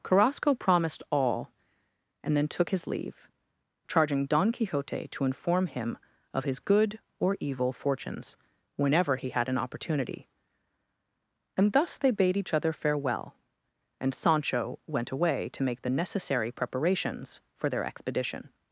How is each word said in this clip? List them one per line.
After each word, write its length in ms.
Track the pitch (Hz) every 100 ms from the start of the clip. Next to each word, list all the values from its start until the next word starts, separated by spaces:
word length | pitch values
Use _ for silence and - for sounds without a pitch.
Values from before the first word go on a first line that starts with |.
Carrasco 520 | - 185 233 285 294
promised 480 | 262 - 175 165 - -
all, 400 | 147 127 107 127 _ _ _ _ _ _ _
and 120 | 156
then 120 | 147 147
took 220 | - 170
his 180 | 185 -
leave, 400 | - - - - _ _ _ _ _ -
charging 380 | 170 151 139
Don 260 | 135 151 202
Quixote 560 | - 220 143 - - -
to 160 | -
inform 420 | 135 127 - 180 185
him 300 | - 113 - _ _ _
of 100 | 139
his 160 | 135 127
good 420 | - 208 214 220 _ _
or 180 | 185 196
evil 320 | 147 127 127
fortunes 680 | - 143 135 - - - - _ _ _ -
whenever 420 | 143 156 165 127
he 120 | 131
had 200 | 123 120
an 80 | 127
opportunity; 720 | 123 - - 147 127 - - _ _ _ _ _ _ _ _ _ _ _ _ -
and 160 | 202
thus 240 | 269 349 -
they 140 | 269
bade 260 | 214 185 190
each 160 | 185
other 180 | 156 160
farewell, 640 | 156 151 147 135 92 - _ _ _ _ _ _ _
and 140 | 135
Sancho 680 | - 175 156 - 123 110 127 -
went 240 | 143 120
away 380 | 135 170 131 92
to 140 | -
make 180 | 131 120
the 80 | -
necessary 640 | 131 185 147 - 131 113
preparations 880 | - 127 127 160 190 123 87 92 - _ _
for 120 | 147
their 160 | 123
expedition. 680 | 65 - - 127 127 - - _ _